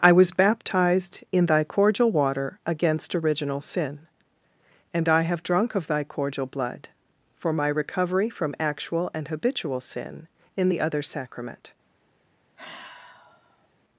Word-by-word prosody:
I 180 0 +11
was 180 0 +7
baptized 185 -2 +2
in 180 -2 +4
thy 155 -2 +4
cordial 210 +8 +3
water 135 -6 0
against 160 -1 0
original 150 -4 0
sin, 145 -2 -4 0.9
and 165 -1 +1
I 160 0 +6
have 170 0 -2
drunk 210 +6 +1
of 190 -5 -1
thy 150 0 0
cordial 140 -2 -4
blood, 130 -2 -6 0.5
for 165 - -1
my 145 -2 0
recovery 180 +6 0
from 160 - -4
actual 160 +3 -2
and 155 -2 -6
habitual 155 - -2
sin, 125 +5 -10 0.3
in 185 -1 +3
the 180 -2 +2
other 150 -2 -1
sacrament. 125 -4 -9
160 Hz, 130 wpm, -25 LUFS, 145-180 Hz, 0.9 s, I